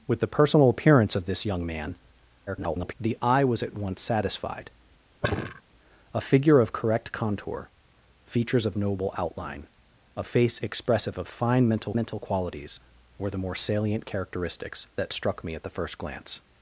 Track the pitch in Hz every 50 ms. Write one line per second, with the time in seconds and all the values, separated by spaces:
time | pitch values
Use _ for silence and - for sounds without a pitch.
0 | _ - 120 - - 104 - - 151 143 - 156 139 123 113 - - 156 151 127
1 | 107 98 - 101 87 95 92 - - 107 95 87 87 85 82 78 76 76 87 -
2 | _ - _ _ _ _ _ _ _ 98 95 95 92 85 80 90 90 - - -
3 | 107 110 123 - - 120 127 135 143 127 117 110 - - - 104 101 95 92 -
4 | - - 120 107 101 92 - - - 82 - - - - _ _ _ _ _ _
5 | _ _ _ _ - - - - - - - - _ _ _ _ _ _ _ _
6 | _ _ - 110 - - 143 135 139 160 151 135 113 - - - - 113 110 117
7 | - - - - 117 107 104 98 - 82 82 - 64 - _ _ _ _ _ _
8 | _ _ _ _ _ - - 120 117 - - 123 107 107 92 107 101 101 101 95
9 | 95 98 - - 90 82 - - 80 71 71 69 76 _ _ _ _ _ _ _
10 | _ _ _ 107 101 - - 123 120 117 - - - 104 - - - - 117 107
11 | - 107 92 92 85 - - - 120 117 123 127 127 113 110 107 - 107 101 117
12 | 113 - - 104 - - 104 95 90 85 80 76 71 73 - - _ _ _ _
13 | _ _ _ - 95 101 95 95 95 92 90 - - - 107 104 107 107 107 110
14 | - - - 98 90 - - 90 87 82 - - - - - - - _ _ -
15 | - - - - - 107 92 - - 87 80 80 - 82 - - 85 80 - -
16 | 90 76 67 64 - - - - _ _ _ _